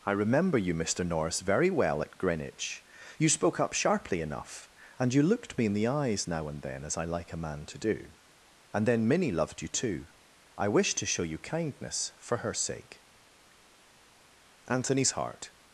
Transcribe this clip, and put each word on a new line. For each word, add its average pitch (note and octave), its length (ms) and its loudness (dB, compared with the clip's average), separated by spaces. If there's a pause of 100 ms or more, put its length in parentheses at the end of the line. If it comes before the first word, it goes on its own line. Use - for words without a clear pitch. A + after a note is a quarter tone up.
"I G2+ 100 2
remember C3 440 4
you, F2+ 160 2
Mister E2 300 0
Norris, E2 380 0
very G#2 280 4
well F2 320 2
at - 160 -6
Greenwich; D#2+ 680 -2 (340)
you D#3 100 4
spoke D#3+ 320 2
up - 140 0
sharply E3 480 0
enough, C#2+ 500 -8 (260)
and B2+ 140 2
you C#3+ 100 6
looked G3 360 0
me A#2 80 4
in G2+ 80 2
the G#2+ 140 2
eyes C3 380 0
now D#2+ 220 -2
and D2 140 -8
then C2+ 240 -8
as D#2+ 100 -6
I E2 80 -2
like E2+ 300 -4
a E2 100 -6
man D2 220 -8
to - 120 -16
do; G#2 340 -2 (600)
and G#2+ 160 2
then A2+ 180 4
Minnie D#3 240 4
loved D#2+ 300 0
you, - 80 -8
too. E2 400 -4 (480)
I G2+ 140 0
wish F3 240 2
to - 120 -2
show - 180 -2
you D#2 140 -4
kindness - 800 -6
for - 200 -4
her A2 160 -4
sake." - 480 -8 (1700)
Anthony's B2+ 440 2
heart - 400 -6 (220)